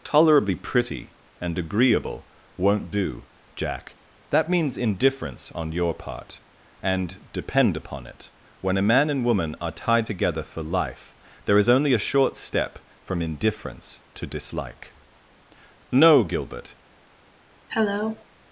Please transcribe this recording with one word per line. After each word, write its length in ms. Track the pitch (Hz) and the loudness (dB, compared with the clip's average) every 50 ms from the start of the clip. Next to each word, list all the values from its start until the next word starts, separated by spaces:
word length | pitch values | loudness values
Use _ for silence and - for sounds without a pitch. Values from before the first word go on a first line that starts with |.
| _ | _
Tolerably 520 | - - 147 165 160 151 143 101 98 90 | 4 4 6 6 8 6 4 4 2 -2
pretty 580 | - - - - 123 120 - 76 62 55 - _ _ _ _ _ _ | -4 -6 0 0 0 0 0 -6 -10 -10 -14 _ _ _ _ _ _
and 180 | 87 87 82 | -6 -4 -4
agreeable 680 | 90 82 78 95 107 131 131 107 80 67 65 58 57 - _ _ _ _ _ _ | -4 -4 -2 0 2 4 4 4 2 0 -4 -10 -10 -12 _ _ _ _ _ _
won't 340 | - 90 98 104 104 - 85 | 0 2 2 2 2 -2 -4
do, 360 | 101 104 95 76 62 58 60 _ _ _ _ _ _ | -2 -2 -2 -2 -4 -8 -14 _ _ _ _ _ _
Jack, 420 | - 85 73 69 64 - - - _ _ _ _ _ _ _ | -6 -6 -6 -6 -8 -10 -18 -20 _ _ _ _ _ _ _
that 200 | - 156 165 165 | 0 0 0 2
means 280 | 180 175 160 139 - | 0 0 0 -2 -2
indifference 760 | - 123 113 101 92 131 135 131 - - 71 64 - - - | -2 0 -2 0 2 2 2 2 0 -8 -8 -8 -8 -10 -8
on 220 | - 85 82 80 80 | -6 -6 -6 -4 -2
your 200 | 87 87 85 80 | 0 0 0 -2
part; 460 | - - - 62 58 - - - - _ _ _ _ _ _ _ _ | -4 -8 -10 -10 -10 -12 -14 -18 -20 _ _ _ _ _ _ _ _
and, 460 | - 95 95 92 92 87 - - - - - | -4 -2 -2 -2 -2 -6 -8 -14 -18 -10 -8
depend 420 | 92 - - - 135 131 104 78 | -8 -8 -2 2 2 2 4 2
upon 320 | 76 - - 76 67 62 | -2 -6 -8 -12 -10 -10
it, 220 | 58 - _ - - _ _ _ _ _ _ | -14 -16 _ -20 -20 _ _ _ _ _ _
when 160 | - 92 92 | -2 0 2
a 100 | 95 98 | 2 4
man 220 | 104 113 131 147 156 | 4 4 4 2 2
and 160 | 143 135 117 | 0 0 0
woman 320 | 120 113 95 82 78 76 - | 2 2 2 0 -2 -4 -4
are 140 | 85 82 - | -6 -6 -6
tied 340 | - - - 117 117 113 | -4 -2 0 0 2 0
together 380 | - 104 87 101 90 80 78 | -2 -4 -2 -2 0 0 -2
for 200 | 76 - - 82 | -8 -8 -8 -8
life, 540 | 80 80 87 92 78 65 - - - - - _ - - - - - | -6 -2 -2 -2 -2 -4 -8 -14 -20 -20 -20 _ -20 -20 -20 -10 -2
there 100 | - 101 | 2 4
is 140 | 104 101 117 | 4 6 6
only 240 | 123 135 147 147 127 | 4 4 4 2 2
a 140 | 107 - | 2 0
short 280 | - - 139 135 - - | 0 2 2 2 2 0
step 440 | - - - - 92 73 - - - _ _ - _ | -4 -8 -2 -2 -2 -2 -2 -6 -18 _ _ -20 _
from 200 | _ - 95 85 | _ -6 -4 -2
indifference 800 | 82 80 78 71 104 110 - - - 65 60 - - - - - _ _ _ | -2 -4 -4 0 0 0 0 -2 -12 -12 -12 -10 -12 -12 -14 -14 _ _ _
to 120 | - - | -12 -10
dislike." 680 | 71 71 73 - - - 80 69 60 58 - - - - - _ _ _ _ _ _ _ _ _ _ - - - - _ _ _ _ - | -8 -6 -6 -6 -4 -6 -6 -6 -6 -12 -16 -20 -20 -20 -20 _ _ _ _ _ _ _ _ _ _ -20 -20 -20 -20 _ _ _ _ 2
"No, 320 | 131 156 165 156 135 104 | 6 6 8 8 6 4
Gilbert 500 | 82 87 78 69 57 60 60 - - - _ _ _ _ _ _ _ _ _ _ _ _ _ _ _ _ _ _ _ - 226 214 202 202 208 214 220 220 - - _ _ _ _ _ | 2 -2 -4 -4 -6 -10 -12 -12 -14 -20 _ _ _ _ _ _ _ _ _ _ _ _ _ _ _ _ _ _ _ -2 0 0 0 0 -2 -4 -4 -6 -8 -16 _ _ _ _ _